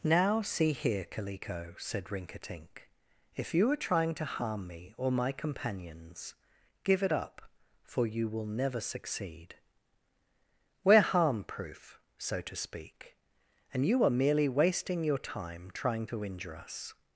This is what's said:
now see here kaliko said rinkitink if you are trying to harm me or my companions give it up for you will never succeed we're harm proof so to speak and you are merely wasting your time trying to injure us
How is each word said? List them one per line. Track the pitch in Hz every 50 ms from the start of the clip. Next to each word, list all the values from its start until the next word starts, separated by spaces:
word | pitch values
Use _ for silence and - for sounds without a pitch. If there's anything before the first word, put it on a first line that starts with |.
| -
now | 156 160 175 185 202 214 226
see | 202 - - - 165 160 143
here | - - 131 104 98 90
kaliko | - - - 101 98 98 95 - - 92 85 85 85 87
said | - - - - 104 90 -
rinkitink | 101 95 90 - - 98 - - 92 82 80 - - - - _ _ _ _ _ _ _ _ _ _
if | - - - -
you | 165 208 254
are | 294
trying | 285 - - 185 165 165 165 156
to | - 156
harm | 139 - - 127 110 107 104 92
me | 87 87 82 87 95 -
or | - 131 131
my | 127 123 123 135
companions | 139 - - 156 135 - - 120 101 92 90 82 78 82 82 82 85 - - - - _ _ _ _ _ _ _ _ _ _
give | - 190 180 196
it | 185
up | 165 117 - - _ - - - _ _ _ _ _ _ _
for | - - 131 120
you | 113 107 113 113
will | 110 107 110 107
never | 107 107 117 135 135 127 113
succeed | - - - 104 - - - - 101 87 80 80 85 - - - _ _ _ _ _ _ _ _ _ _ _ _ _ _ _ _ _ _ _ _ _ _ _ _ _
we're | 190 208 220
harm | 185 - - 180 170 151 120 104 92
proof | - - - 92 78 71 - - - - - _ _ _
so | _ - - 104 90
to | 85 - -
speak | - - - - 85 76 - _ _ - - _ _ _ _ _ _ _ _ _ _ _ _ -
and | 127 135
you | 170 240 262
are | 220 139
merely | 123 123 135 143 151 151 151 139
wasting | 123 135 160 185 180 - - - 180 170 160
your | 151 143 135
time | - - - 110 90 85 85 85 87 92
trying | - - - 127 113 113 113
to | - 120 107 104
injure | 98 92 87 - 87 78
us | 80 80 - - - - - - _ _ _ _